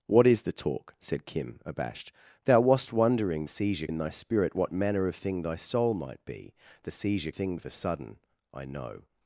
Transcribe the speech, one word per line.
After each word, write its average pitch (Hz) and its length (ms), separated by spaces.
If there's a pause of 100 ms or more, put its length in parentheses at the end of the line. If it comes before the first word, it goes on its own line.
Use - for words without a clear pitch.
"What 120 200
is 117 140
the 87 100
talk?" - 480
said - 260
Kim, 64 400
abashed. - 460 (340)
"Thou 120 160
wast 131 300
wondering 110 560
seizure 98 400
in 80 120
thy 78 120
spirit - 460
what 92 160
manner 98 360
of 87 80
thing 95 260
thy 82 140
soul 117 380
might 69 320
be. 50 280 (300)
The 90 80
seizure 92 400
thing 95 260
of 80 100
a - 40
sudden. 71 480 (360)
I 67 120
know. 64 380 (220)